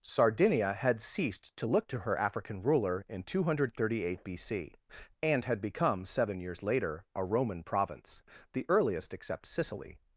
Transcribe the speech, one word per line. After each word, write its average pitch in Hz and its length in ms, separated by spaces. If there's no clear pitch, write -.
Sardinia 113 680
had 117 260
ceased - 580
to - 100
look 170 220
to 123 120
her 107 160
African 101 460
ruler 101 480
in 95 140
two 185 200
hundred 147 320
thirty 110 260
eight 87 220
B 90 140
C, 92 360
and 147 220
had 120 160
become, 101 460
seven 101 340
years 90 240
later, 98 400
a 95 80
Roman 101 400
province, - 580
the - 160
earliest 127 420
except - 360
Sicily. - 520